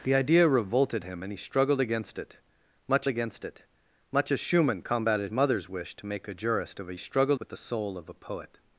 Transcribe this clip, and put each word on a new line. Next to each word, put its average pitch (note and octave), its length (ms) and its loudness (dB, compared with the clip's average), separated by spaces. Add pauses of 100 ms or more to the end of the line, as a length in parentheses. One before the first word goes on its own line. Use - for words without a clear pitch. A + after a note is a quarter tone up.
The C3 120 2
idea D#3 320 6
revolted A#2+ 560 2
him F2+ 200 -8
and G2 80 -6
he G#2 60 -6
struggled C3+ 420 2
against A2+ 380 -2
it - 200 -10 (540)
much C3+ 160 2
against A#2 360 -4
it - 200 -10 (520)
much C#3 160 2
as C3+ 80 2
Schumann C#3+ 440 2
combated A2 500 0
mother's A2+ 400 0
wish F2+ 260 -8
to - 80 -16
make G2+ 240 -6
a F#2+ 60 -8
jurist G2+ 440 -4
of F#2 80 -10
a F#2 100 -8
struggled C3+ 420 0
with - 100 -10
the - 80 -10
soul G#2 400 -4
of E2 100 -12
a F2 60 -14
poet. - 460 -10 (200)